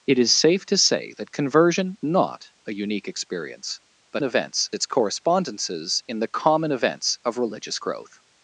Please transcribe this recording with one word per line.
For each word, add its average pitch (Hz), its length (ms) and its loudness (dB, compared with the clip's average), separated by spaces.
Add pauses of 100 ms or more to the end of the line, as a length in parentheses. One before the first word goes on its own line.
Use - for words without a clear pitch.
It 139 100 6
is 117 160 4
safe 175 320 2
to 196 120 0
say 73 400 2
that 107 140 -10
conversion 170 720 2
not 143 480 0 (160)
a 107 80 -8
unique 101 340 -4
experience, 80 720 -8 (320)
but 120 120 -2
events 113 500 0
its 101 140 -4
correspondences 104 1200 -2
in 113 120 -6
the 110 80 0
common 156 420 2
events 113 540 -2
of 117 140 -2
religious 107 420 -4
growth. - 420 -8 (240)